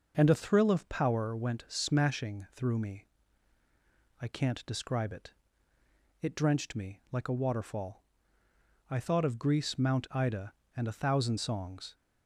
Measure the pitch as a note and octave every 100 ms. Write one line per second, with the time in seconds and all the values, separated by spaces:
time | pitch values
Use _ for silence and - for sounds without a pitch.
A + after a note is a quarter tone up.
0 | _ - D3+ D#3 - G3+ G#3+ F3+ - -
1 | C3+ A2+ A2 A2+ A#2+ A#2 - - - D3
2 | D3 - A2+ G2+ F#2+ - B2+ A#2 G#2+ G2
3 | _ _ _ _ _ _ _ _ _ _
4 | _ _ A#2+ - C3 A#2+ - A2 - B2
5 | A2 A2 - _ _ _ _ _ _ _
6 | _ _ D#3 - D3+ D3 - A2+ G2 G#2
7 | _ B2+ - B2+ C3 A#2 - G#2+ F#2+ -
8 | _ _ _ _ _ _ _ _ _ C3
9 | - E3+ D#3 A#2 C#3 D3 - - C3 C3
10 | - C3 C3 G#2 G2+ _ _ - A2+ -
11 | C#3+ C#3 A#2 A2 - G#2+ F2+ F#2+ - -
12 | _ _